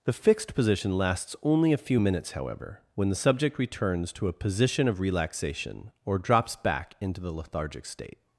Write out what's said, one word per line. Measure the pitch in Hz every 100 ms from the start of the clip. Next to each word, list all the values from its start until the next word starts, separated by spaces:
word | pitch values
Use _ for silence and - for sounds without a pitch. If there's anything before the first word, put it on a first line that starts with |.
The | -
fixed | 120 214 214 -
position | - 110 95 101 92
lasts | 92 92 - -
only | 151 156 160
a | 147
few | - 123
minutes, | 98 90 -
however, | - 64 55 - - _ -
when | 98
the | 95
subject | 143 131 147 -
returns | 123 - 101 87 87
to | - 95
a |
position | - 107 95 127 - 131
of | 92
relaxation, | 95 90 78 - 78 - - 52 - _ -
or | 98
drops | 90 117 - -
back | 101 71 - -
into | 98 92
the | 87
lethargic | 80 78 80 76 65
state. | - - - - _